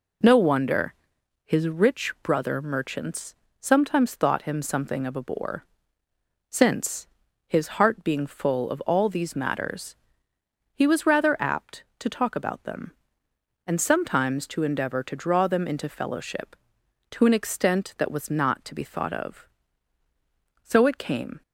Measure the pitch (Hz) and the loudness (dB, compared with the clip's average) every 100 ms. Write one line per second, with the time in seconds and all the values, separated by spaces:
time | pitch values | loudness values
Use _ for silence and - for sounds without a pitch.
0 | _ _ 226 254 165 135 135 - - _ | _ _ 8 8 6 2 2 0 -2 _
1 | _ _ _ _ _ 156 160 160 220 - | _ _ _ _ _ 0 0 2 2 2
2 | - - - 143 127 135 147 135 131 - | -10 -6 -2 -2 0 -6 -4 -4 -4 -8
3 | 160 - - _ _ _ - 277 285 294 | -8 -8 -14 _ _ _ 4 4 6 2
4 | 240 - 143 143 - 151 143 143 139 135 | 2 2 0 0 -2 -6 -2 -4 -2 -4
5 | 131 131 127 - - - _ _ _ _ | -4 -6 -8 -8 -6 -8 _ _ _ _
6 | _ _ _ _ _ - 127 - - - | _ _ _ _ _ 2 2 2 -6 -10
7 | - _ _ _ _ 165 156 - 214 220 | -14 _ _ _ _ -2 -2 2 2 2
8 | - 147 143 - 143 127 120 143 - 180 | -4 -4 -4 -4 -2 -2 -4 -6 0 0
9 | 214 185 170 139 131 - - - - - | 0 -2 -6 -4 -4 -4 -6 -10 -16 -20
10 | _ _ _ _ _ _ _ _ 285 311 | _ _ _ _ _ _ _ _ 2 4
11 | 320 302 302 285 143 - _ - _ _ | 4 4 2 0 -2 -4 _ -20 _ _
12 | 226 - 247 - - - - - - _ | -10 -2 -4 -2 -6 -8 -10 -10 -14 _
13 | _ _ _ _ _ _ - 170 - 320 | _ _ _ _ _ _ -4 -4 2 2
14 | 339 135 131 135 - - 151 143 135 131 | 2 0 0 -4 -6 -4 -2 -2 -2 -4
15 | - 143 170 175 190 180 175 147 151 - | -6 -8 0 2 2 0 -2 -4 -6 -6
16 | 113 - - - - - _ _ _ _ | -6 -6 -8 -10 -10 -20 _ _ _ _
17 | _ - 233 226 - - 185 185 - - | _ 2 4 4 -2 0 2 2 -4 -6
18 | - 147 - 156 135 - - 147 147 - | -4 -4 -4 0 0 -2 -8 -12 -10 -6
19 | 82 53 - - _ _ _ _ _ _ | -6 -6 -8 -14 _ _ _ _ _ _
20 | _ _ _ _ _ _ _ 233 262 269 | _ _ _ _ _ _ _ 6 6 2
21 | - 127 - - _ | -6 -4 -6 -12 _